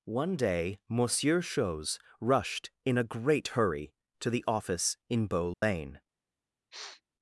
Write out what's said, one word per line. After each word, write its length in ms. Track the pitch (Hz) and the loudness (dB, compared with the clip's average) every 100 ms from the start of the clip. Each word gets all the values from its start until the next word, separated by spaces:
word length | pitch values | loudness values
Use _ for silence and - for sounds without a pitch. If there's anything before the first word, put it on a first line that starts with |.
One 300 | - 113 165 | -4 -4 -2
day 440 | 175 113 87 85 104 _ | 0 2 2 -2 -6 _
Monsieur 520 | 117 120 - 143 175 | 0 2 2 2 2
Chose 580 | 170 - 104 78 78 - - - | 0 -2 0 -2 -6 -8 -10 -4
rushed 520 | 113 131 98 - - _ | 2 2 2 -8 -12 _
in 120 | 131 123 | 0 2
a 60 | |
great 460 | 117 117 123 147 - | 0 -2 2 2 2
hurry 440 | 120 104 76 73 _ _ _ | 2 2 0 -8 _ _ _
to 100 | 123 | -2
the 120 | 120 - | 0 0
office 500 | 110 - 90 - - _ | -2 -2 -2 -2 -4 _
in 160 | 120 104 | -2 2
Bow 200 | 90 87 | 0 0
lane. 540 | 87 107 87 69 73 _ _ _ _ _ _ _ - - - _ _ | 0 0 0 -6 -14 _ _ _ _ _ _ _ -16 -16 -18 _ _